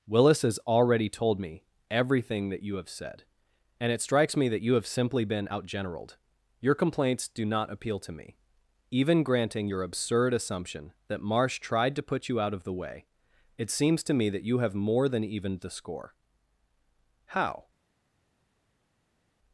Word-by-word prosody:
Willis 125 +8 +7
has 115 -6 +1
already 115 -2 +4
told 105 0 0
me 85 -5 -9 0.3
everything 120 -4 +1
that 95 - -7
you 100 -1 -5
have 90 - -10
said, - - -11 0.6
and 120 -1 +1
it 115 -2 -1
strikes 145 +6 +4
me 140 -4 +3
that 105 -3 -2
you 120 +3 +2
have 115 -6 +2
simply 125 -1 0
been 105 -1 -2
outgeneraled. 100 -3 -7 0.5
Your 140 +4 +4
complaints 145 -8 +1
do 115 - -5
not 110 -1 -1
appeal 105 0 -5
to - - -12
me. 75 -6 -16 0.5
Even 155 +6 +4
granting 115 -6 0
your 95 -2 -2
absurd 120 +7 +1
assumption 90 -9 -5
that - - -5
Marsh 120 +6 +1
tried 125 +1 +1
to 145 - -3
put 135 -2 -4
you 120 -3 0
out 105 0 0
of 95 -4 -8
the 95 - -6
way, 90 -1 -9 0.5
it 115 -2 -5
seems 155 +2 +3
to 160 - 0
me 115 -6 +3
that 100 0 -6
you 125 +3 +2
have 115 -4 0
more 110 +7 +2
than 115 -4 -1
evened 100 -3 -5
the - - -11
score." - - -10 1.1
"How?" - - -2
115 Hz, 170 wpm, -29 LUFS, 100-125 Hz, 1.1 s, Willis